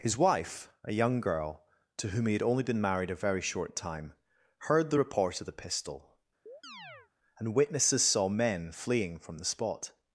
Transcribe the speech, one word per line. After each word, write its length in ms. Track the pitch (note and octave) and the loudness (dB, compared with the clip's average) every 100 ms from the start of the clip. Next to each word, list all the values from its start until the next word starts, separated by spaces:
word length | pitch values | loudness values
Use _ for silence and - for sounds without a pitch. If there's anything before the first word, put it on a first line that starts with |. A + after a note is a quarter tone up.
His 160 | A2+ A2 | 0 4
wife, 540 | F3+ A#2 E2+ - - _ | 4 4 -2 -10 -14 _
a 100 | - | -4
young 280 | G#2+ A#2 B2+ | 2 2 2
girl, 420 | G2+ D#2+ D2+ D2+ _ _ _ - | 2 0 -2 -8 _ _ _ -8
to 100 | G#2+ | -4
whom 180 | G#2+ | 0
he 80 | A2+ | 2
had 80 | G#2 | 2
only 220 | A#2 B2+ | 2 2
been 180 | B2+ A2+ | 2 0
married 300 | G#2 F#2 F#2 | 2 0 -2
a 40 | |
very 260 | F2+ G2+ F#2+ | -2 0 0
short 340 | - F#2+ E2 | -2 -4 -6
time, 400 | - F2+ D#2 D2+ - _ _ _ _ | -6 -6 -6 -10 -16 _ _ _ _
heard 280 | - D#3 D#3 | 2 2 4
the 80 | |
report 460 | D3 C3+ - F#2 - | 0 2 2 0 -2
of 60 | - | -10
the 60 | |
pistol, 640 | - - - - C#2 - _ _ _ G#4+ C#5 C6+ C6+ G5 C#5+ A4+ _ _ - | -10 -8 -6 -6 -12 -16 _ _ _ -20 -18 -16 -16 -16 -18 -20 _ _ -8
and 160 | A2+ A2 | 0 2
witnesses 480 | D3 D3 - C3 | 2 2 2 4
saw 260 | - A2+ F#2+ | 2 4 2
men 420 | G#2 A#2 F#2 E2 | 2 2 0 -6
fleeing 460 | - - B2 F2+ E2 | -8 0 0 0 -6
from 220 | - D#2 | -12 -8
the 60 | E2+ | -6
spot. 480 | - A2 - - _ _ | -4 -4 -4 -10 _ _